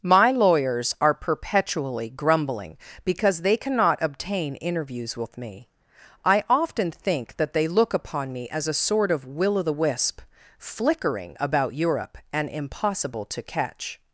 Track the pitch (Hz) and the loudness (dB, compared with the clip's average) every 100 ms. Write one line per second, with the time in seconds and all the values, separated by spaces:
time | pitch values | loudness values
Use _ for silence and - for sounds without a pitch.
0 | 180 185 226 262 202 160 131 120 120 - | 6 6 6 6 4 6 2 0 -4 2
1 | 151 143 - 151 - 202 - 170 135 117 | 2 2 -2 -2 2 0 0 -4 -4 -4
2 | 113 127 147 160 143 113 87 80 - - | -6 -2 2 2 0 -4 -8 -14 -20 -8
3 | - 175 208 170 180 208 277 254 185 151 | -6 0 0 2 0 0 0 2 2 2
4 | 160 139 185 202 151 135 170 175 139 123 | -2 -4 -6 -4 -4 -4 -4 -4 -4 -6
5 | 117 120 113 - 120 98 123 _ _ _ | -8 -8 -8 -8 -12 -12 -20 _ _ _
6 | - _ - 202 - 262 330 - 175 - | -20 _ 2 2 4 2 2 -2 -2 -2
7 | - 151 117 - 151 156 160 185 226 190 | -2 -2 -4 -2 0 2 2 2 2 0
8 | - 151 135 127 123 156 147 151 - 214 | -2 -6 -4 -6 -6 -4 -2 -2 0 0
9 | 202 151 131 143 196 202 165 147 156 117 | 2 0 -2 -2 0 2 0 0 0 0
10 | - - - _ - _ - - 247 330 | -4 -6 -20 _ -20 _ -18 0 0 2
11 | 165 107 87 135 143 147 131 135 170 135 | -2 -2 -8 -6 0 0 0 0 0 0
12 | - - _ 151 151 151 143 - 208 190 | -4 -14 _ -4 -4 -6 -8 -4 -4 -2
13 | 135 117 104 - - 165 135 - - - | -6 -6 -8 -10 -6 -4 -4 -6 -14 -14
14 | _ | _